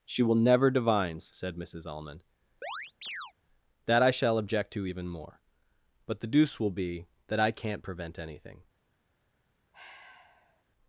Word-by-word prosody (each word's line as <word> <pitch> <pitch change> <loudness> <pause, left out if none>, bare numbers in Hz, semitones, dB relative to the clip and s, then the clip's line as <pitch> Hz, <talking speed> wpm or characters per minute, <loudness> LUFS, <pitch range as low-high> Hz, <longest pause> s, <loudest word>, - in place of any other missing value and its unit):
"She 125 - +1
will 115 -1 +4
never 125 +3 +6
divines," 105 -10 +1
said 90 -2 -7
Missus 85 -1 -10
Almond. 75 +1 -11 1.6
"That 115 +1 +5
I 130 0 +8
shall 115 -3 +2
object 105 0 -2
to 100 -3 -4
even 90 -1 -6
more. 85 -3 -12 0.7
But 100 - -5
the 115 - -6
deuce 150 +1 +4
will 105 - +1
be 90 -2 -6 0.2
that 110 0 -1
I 110 +1 +5
can't 110 -3 -6
prevent 85 -2 -9
anything." 80 -2 -14
100 Hz, 130 wpm, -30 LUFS, 85-115 Hz, 1.6 s, I